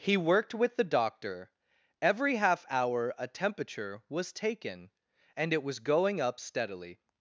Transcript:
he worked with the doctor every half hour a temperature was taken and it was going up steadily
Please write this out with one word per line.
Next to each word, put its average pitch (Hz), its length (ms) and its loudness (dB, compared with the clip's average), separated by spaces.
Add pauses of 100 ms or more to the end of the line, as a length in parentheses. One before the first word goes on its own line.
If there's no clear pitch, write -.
he 196 140 4
worked 185 380 2
with 233 220 0
the 240 60 2
doctor 110 680 -2 (500)
every 226 360 2
half 190 340 4
hour 123 480 0
a 123 80 -4
temperature 120 800 -6
was 175 240 -6
taken 98 560 -6 (460)
and 156 180 0
it 156 80 2
was 131 200 -6
going 170 400 2
up 123 200 -2
steadily 92 600 -8 (220)